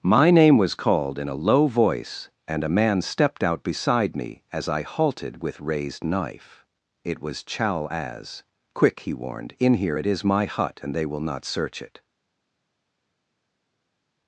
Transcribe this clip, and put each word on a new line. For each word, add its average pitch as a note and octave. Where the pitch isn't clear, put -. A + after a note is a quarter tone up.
My B2
name D#3
was F#2+
called C#2+
in C#2+
a D#2+
low D3+
voice, G#2+
and D#2
a G2
man F#2+
stepped -
out E2+
beside G#2+
me A#1
as D#2+
I D#2
halted D2+
with D2+
raised D2
knife. -
It E2
was D2+
Chal F#2
az. A#1+
"Quick!" -
he -
warned. A#1+
"In B2+
here! F2
It D2
is G2
my G2+
hut, -
and C#2+
they D#2+
will D2
not C#2
search -
it." -